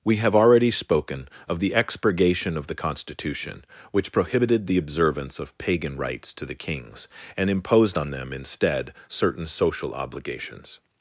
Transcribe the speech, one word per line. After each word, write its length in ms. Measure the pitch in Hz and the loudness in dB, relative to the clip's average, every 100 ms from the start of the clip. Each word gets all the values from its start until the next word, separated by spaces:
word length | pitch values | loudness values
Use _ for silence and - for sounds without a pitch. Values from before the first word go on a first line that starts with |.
We 120 | 110 | 2
have 180 | 107 113 | 2 4
already 380 | 104 117 120 120 | 6 8 8 6
spoken 580 | - - 78 - 69 65 - - | 0 2 0 0 -10 -10 -18 -8
of 120 | 85 | -2
the 160 | 95 | 0
expurgation 800 | 107 117 - 110 90 90 90 95 78 | 0 0 0 0 4 2 2 -2 -4
of 80 | |
the 80 | 73 | -6
constitution, 880 | 73 80 73 - 76 80 71 - - _ - - | -6 -4 -6 -10 -8 -6 -6 -8 -12 _ -20 -2
which 200 | 101 - | -2 0
prohibited 540 | 107 90 123 117 117 | 0 2 2 2 2
the 140 | 92 90 | 2 0
observance 600 | 73 76 80 71 69 - | 0 2 2 0 -8 -8
of 180 | 76 _ | -10 _
Pagan 360 | - 87 71 | -2 -2 -2
rites 380 | 67 65 64 - | -6 -6 -6 -8
to 120 | - | -8
the 100 | 69 | -10
kings, 520 | 73 - 71 55 - - - - - | -10 -8 -8 -8 -10 -10 -12 -14 -2
and 140 | 98 | 0
imposed 480 | 98 - 113 110 82 | 0 4 6 6 2
on 120 | 73 | -4
them 220 | 67 65 | -6 -8
instead, 600 | 67 67 - 90 67 65 - - | -8 -6 0 0 0 -6 -14 -10
certain 380 | - 95 - 80 | -2 0 -2 -4
social 480 | - 87 - 71 | 0 0 0 -8
obligations. 880 | 65 67 64 67 62 - 50 - - _ _ | -8 -8 -8 -10 -10 -12 -14 -18 -20 _ _